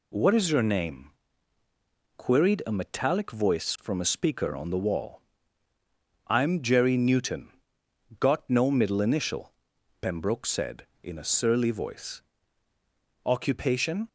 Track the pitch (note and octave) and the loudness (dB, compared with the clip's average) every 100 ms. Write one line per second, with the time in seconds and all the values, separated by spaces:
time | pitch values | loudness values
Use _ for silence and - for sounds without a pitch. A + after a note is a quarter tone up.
0 | _ G#2 D3 A3+ F3+ D3 A2 G2 E2 C2 | _ 2 4 4 2 2 2 0 -2 -8
1 | C#2 _ _ _ _ _ _ _ _ _ | -18 _ _ _ _ _ _ _ _ _
2 | _ - - B2 F3+ G#3 - G2+ F2+ - | _ -10 2 4 4 2 -2 -4 -4 -4
3 | C3 F#3+ G3+ A2 G2+ E2 - - - F#2 | -2 -2 -4 0 2 2 -2 -8 -4 -2
4 | G2+ - D#3+ C3 D#2 G2+ E2+ F#2 G#2 C#2+ | -2 -2 -2 -2 -4 -4 -4 -2 0 -2
5 | - - _ _ _ _ _ _ _ _ | -4 -16 _ _ _ _ _ _ _ _
6 | _ _ - A2+ D3 F3 A#2+ B2+ B2+ B2+ | _ _ -2 0 2 -2 2 4 4 2
7 | B2 B2+ - D2+ - _ _ _ _ _ | 2 2 0 -8 -10 _ _ _ _ _
8 | _ A2 C3 D#3 - B2 C3 C#3 G#2 G2+ | _ 0 0 0 2 2 4 2 2 2
9 | G#2 D3 - C#2 - _ _ _ _ _ | 2 0 -2 -8 -10 _ _ _ _ _
10 | G#2+ E2+ F#2+ A#2+ - - C2 A#1+ - _ | -6 -2 -2 -2 -4 -4 -6 -8 -20 _
11 | - E2 - - A#2 A#2+ A#2 G#2+ A#1 - | -12 -10 -4 0 2 2 0 -2 -6 -8
12 | - - _ _ _ _ _ _ _ _ | -14 -16 _ _ _ _ _ _ _ _
13 | _ _ A#2 B2 - C3 C#3+ B2+ - F3+ | _ _ -2 0 0 -2 -2 -2 -2 -4
14 | A3+ | -6